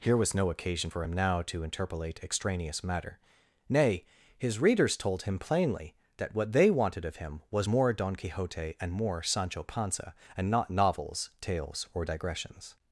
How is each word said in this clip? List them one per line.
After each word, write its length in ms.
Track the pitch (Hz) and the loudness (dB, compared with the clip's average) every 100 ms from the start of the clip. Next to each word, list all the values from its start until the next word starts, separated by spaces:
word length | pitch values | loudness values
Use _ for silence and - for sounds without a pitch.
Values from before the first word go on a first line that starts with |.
Here 160 | 117 120 | 4 4
was 160 | 104 | 4
no 160 | 98 95 | 4 2
occasion 400 | 80 90 82 85 | 0 -4 -2 -4
for 180 | 87 | -4
him 120 | 82 | -2
now 280 | 87 95 87 | 0 2 2
to 200 | 85 87 | -2 -6
interpolate 580 | 80 - 95 82 82 - | -6 -4 -4 -4 -6 -8
extraneous 600 | - - 104 90 80 - | -6 -4 -2 -2 -4 -6
matter; 340 | 90 87 - - _ _ _ _ - | -2 -2 -4 -14 _ _ _ _ 0
nay, 340 | 135 135 90 _ _ _ _ | 4 4 2 _ _ _ _
his 220 | 123 107 | -4 2
readers 380 | 175 233 127 - | 4 6 2 2
told 240 | 104 92 | -2 -2
him 180 | - 95 | -2 -4
plainly 560 | - 165 165 82 78 _ _ - | 0 2 2 -2 -8 _ _ -8
that 180 | 104 107 | -4 -2
what 160 | 107 | 2
they 180 | 123 196 | 6 6
wanted 360 | 156 101 90 82 | 6 2 0 -6
of 100 | - | -6
him 240 | 78 76 _ | -8 -10 _
was 200 | 104 101 | 0 2
more 260 | 117 127 | 4 4
Don 220 | 110 95 | 2 -2
Quixote 600 | 95 95 - 92 - 80 - | -2 -6 -4 -4 -4 -8 -6
and 100 | 90 | -4
more 300 | 92 110 85 | -2 -2 -2
Sancho 420 | - 107 92 85 | -2 -2 -2 -6
Panza, 520 | - 117 101 - - - - | -6 -4 -4 -4 -8 -14 -12
and 140 | - 95 | -2 2
not 220 | 117 - | 2 2
novels, 580 | 92 98 85 73 - - _ | 4 4 4 -6 -8 -10 _
tales, 480 | - 85 71 - - | -4 -4 -4 -8 -6
or 120 | 90 | -4
digressions. 680 | 82 80 90 82 - - - - _ | -4 -2 -4 -4 -10 -14 -18 -20 _